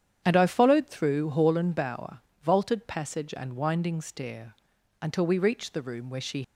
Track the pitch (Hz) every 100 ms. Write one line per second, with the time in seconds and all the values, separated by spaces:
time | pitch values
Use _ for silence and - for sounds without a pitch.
0 | _ _ 185 180 180 - 254 294 - -
1 | 151 143 156 143 160 165 175 160 131 -
2 | - - _ _ - 190 202 226 - -
3 | 147 160 151 - 131 123 151 165 170 165
4 | - - 127 113 117 _ _ _ _ _
5 | 156 190 170 185 196 240 - 165 127 120
6 | 127 131 - 143 127